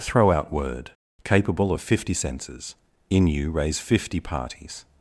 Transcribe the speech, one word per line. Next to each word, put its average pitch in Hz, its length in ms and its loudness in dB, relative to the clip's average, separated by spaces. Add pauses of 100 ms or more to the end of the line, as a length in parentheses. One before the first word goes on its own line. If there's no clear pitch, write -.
Throw 107 300 4
out 78 240 2
word, 65 380 -6 (340)
capable 98 480 2
of 82 100 0
fifty - 320 0
senses, 65 640 -8 (340)
in 95 180 4
you 73 240 0
raise 78 280 -2
fifty - 420 0
parties! - 640 -10 (160)